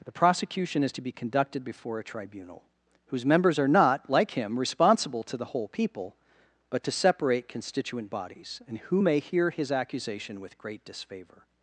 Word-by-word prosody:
The - - -14
prosecution 175 -2 +2
is 130 - -1
to - - -10
be 125 -1 -7
conducted 140 +3 -2
before 115 -1 -8
a - - -10
tribunal 100 -5 -13 0.4
whose 130 -1 -5
members 165 +2 +5
are 140 -2 +2
not, 145 - +5
like - - +3
him, 115 +4 -3
responsible 145 - +3
to 130 - -8
the 120 -2 -8
whole 105 - -5
people, 225 -1 -5 0.5
but - - -3
to - - -3
separate 135 -10 +2
constituent 120 -2 -7
bodies, - - -10
and 110 - -10
who 185 - 0
may 170 -7 +4
hear 175 +4 0
his 155 -4 -5
accusation 120 -6 -5
with 95 -2 -16
great 105 -1 -12
disfavor. 95 -3 -15
130 Hz, 175 wpm, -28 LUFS, 110-160 Hz, 0.5 s, members